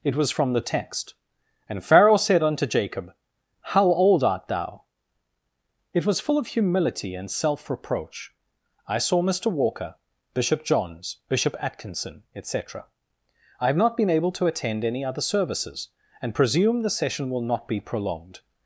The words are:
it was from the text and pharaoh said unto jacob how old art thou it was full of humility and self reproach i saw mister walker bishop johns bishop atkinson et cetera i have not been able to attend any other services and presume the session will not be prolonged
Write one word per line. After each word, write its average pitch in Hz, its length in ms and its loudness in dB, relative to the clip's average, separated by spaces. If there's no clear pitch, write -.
it 135 120 0
was 143 160 0
from 131 220 0
the 120 80 2
text - 520 -6
and 101 160 -6
pharaoh 208 320 8
said 190 240 2
unto 151 240 0
jacob 98 480 -2
how 196 220 2
old 180 380 6
art 95 240 0
thou 92 360 -4
it 170 140 0
was 202 120 2
full 294 200 0
of 254 80 -4
humility 175 680 0
and 92 160 -8
self - 400 -2
reproach - 640 -6
i 107 100 0
saw 175 240 2
mister 185 280 0
walker 123 460 -2
bishop 127 300 0
johns 90 540 -2
bishop 131 300 0
atkinson - 640 -8
et 98 140 -12
cetera - 380 -6
i 123 80 0
have 143 100 2
not 226 180 2
been 208 140 2
able 165 220 2
to 180 160 0
attend 110 360 -2
any 123 220 -2
other 131 160 -6
services 139 680 -4
and 120 140 -6
presume 185 460 2
the 220 80 -2
session 139 400 -4
will 127 140 -2
not 117 240 -4
be 110 120 -2
prolonged 92 600 -6